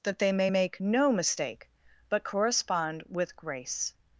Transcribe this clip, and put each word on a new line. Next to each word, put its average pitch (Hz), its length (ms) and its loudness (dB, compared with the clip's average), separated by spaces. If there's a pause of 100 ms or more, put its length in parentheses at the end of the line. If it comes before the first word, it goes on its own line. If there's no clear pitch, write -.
That 196 160 -6
they 196 120 4
may 190 180 2
make 190 340 2
no 240 340 2
mistake, 156 580 -2 (400)
but 208 140 0
correspond 180 840 -2
with 175 280 -4
grace. - 580 -8 (260)